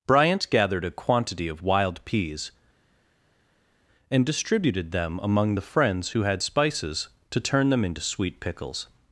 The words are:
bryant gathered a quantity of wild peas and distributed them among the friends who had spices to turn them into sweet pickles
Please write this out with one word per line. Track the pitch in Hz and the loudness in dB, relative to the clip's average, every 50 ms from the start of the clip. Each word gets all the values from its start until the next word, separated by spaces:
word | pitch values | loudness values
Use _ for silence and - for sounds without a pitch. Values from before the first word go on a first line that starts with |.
| _ | _
bryant | - 131 143 151 165 185 190 - - | 4 4 6 6 4 2 0 0 2
gathered | - 113 104 95 98 90 82 | 2 2 2 2 0 -2 -2
a | 87 | -4
quantity | - - - - 123 120 117 - 101 - 85 | -6 -4 0 2 2 2 2 -2 -4 -4 -4
of | 82 80 80 | -4 -6 -4
wild | 90 95 95 98 98 92 87 - - | 0 2 2 4 2 0 -2 -6 -8
peas | - - 110 90 78 76 76 - - _ _ _ _ _ _ _ _ _ _ _ _ _ _ _ _ _ _ _ _ _ _ _ _ _ _ _ _ _ _ _ _ | -2 -2 -2 -2 -2 -6 -8 -10 -12 _ _ _ _ _ _ _ _ _ _ _ _ _ _ _ _ _ _ _ _ _ _ _ _ _ _ _ _ _ _ _ _
and | 131 131 127 | 2 2 2
distributed | 147 147 - - - 220 220 185 139 90 92 85 82 | 2 0 -4 -2 0 0 2 2 0 0 0 -4 -2
them | 87 90 85 82 82 92 | -2 -2 -2 -2 -4 -4
among | - 104 104 104 104 107 104 | -2 0 2 2 2 2 0
the | 101 - | -2 -4
friends | - - 160 143 110 92 92 87 - | -2 0 2 2 2 2 -2 -4 -2
who | - 117 | -2 0
had | 101 101 98 92 | 0 0 0 -2
spices | - - - 143 147 156 147 - - 78 76 - - - _ _ _ _ | -4 -2 0 0 0 0 -2 -4 -8 -6 -6 -8 -10 -12 _ _ _ _
to | - 123 | -4 -4
turn | - - - 139 135 139 | -2 0 0 2 2 4
them | 135 123 104 | 2 2 0
into | 87 80 78 | -2 -4 -6
sweet | - - - - 98 90 - - | -6 -8 -4 -2 -4 -4 -4 -6
pickles | - 90 82 - 80 67 64 - - - _ _ _ _ | -8 -8 -8 -6 -10 -10 -10 -10 -12 -14 _ _ _ _